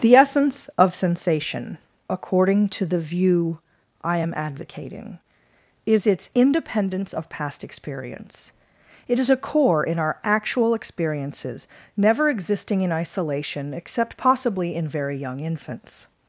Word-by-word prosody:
The 235 +2 +9
essence 280 +1 +5
of 180 0 +6
sensation, 170 -4 -1 0.3
according 195 +2 +2
to 195 - -2
the 175 0 0
view 170 0 +1 0.4
I 170 +1 0
am 165 +1 -2
advocating, 150 -2 -9 0.7
is 220 -2 +3
its 195 -4 +1
independence 215 - +2
of 160 0 -6
past 145 -3 -7
experience. - - -11 0.6
It 245 +1 +3
is 260 +1 +2
a 265 - +7
core 260 - +2
in 165 0 -1
our 155 -1 0
actual 220 +2 +2
experiences, 145 - -5 0.3
never 225 +9 +4
existing 205 - -1
in 180 -3 0
isolation 145 -4 -4
except 230 +7 -4
possibly 240 -10 +1
in 165 -1 -3
very 140 -2 -4
young 135 0 -7
infants. 160 -1 -8
180 Hz, 130 wpm, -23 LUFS, 160-225 Hz, 0.7 s, The